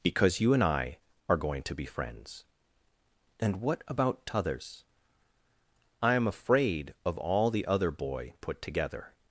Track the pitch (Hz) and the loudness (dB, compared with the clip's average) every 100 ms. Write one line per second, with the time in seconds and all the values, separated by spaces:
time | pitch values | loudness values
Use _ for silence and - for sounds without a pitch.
0 | 110 - 95 - 113 135 90 71 64 - | 0 4 4 4 2 4 2 2 -4 -10
1 | _ _ - 80 76 69 - 67 67 - | _ _ 0 0 2 -4 -6 -8 -6 -6
2 | 60 55 55 - _ _ _ _ _ _ | -6 -8 -16 -20 _ _ _ _ _ _
3 | _ _ _ - 107 95 123 170 - 135 | _ _ _ -2 -2 0 -2 -4 -4 0
4 | 127 - - 110 85 60 - - _ _ | 0 -2 -4 -2 -2 -4 -8 -18 _ _
5 | _ _ _ _ _ _ _ _ _ _ | _ _ _ _ _ _ _ _ _ _
6 | 117 123 113 - - 131 127 80 71 - | 2 2 0 -2 2 4 4 -2 -8 -6
7 | 87 80 80 98 117 110 - 98 87 76 | -6 -4 0 2 2 0 0 2 2 -2
8 | 69 65 62 - - 76 - 78 73 - | -4 -4 -8 -10 -10 -8 -4 -2 -2 -6
9 | - _ _ | -14 _ _